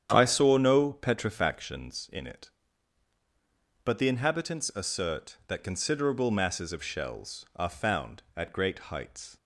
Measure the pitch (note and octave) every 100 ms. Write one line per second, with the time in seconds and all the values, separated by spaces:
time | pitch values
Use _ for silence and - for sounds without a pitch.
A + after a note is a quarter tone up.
0 | - - B2 - C#3 C3+ C3 C3+ C#3+ C#3
1 | - A#2 A2 - E2 - - C2+ B1+ -
2 | - D#2+ B1+ - - _ _ _ _ _
3 | _ _ _ _ _ _ _ _ - A2+
4 | C3 B2 D3 E3 D#3+ D#3+ - G2+ F#2 -
5 | F2 D#2 - - - F#2 - F2+ - D3
6 | C#3+ B2+ B2 G#2 F#2 - F#2 E2 - -
7 | C2+ A1 G1+ - - - F2 - A2 F2+
8 | A#1 - _ - E2+ - F#2+ - - D2+
9 | A#1+ - - -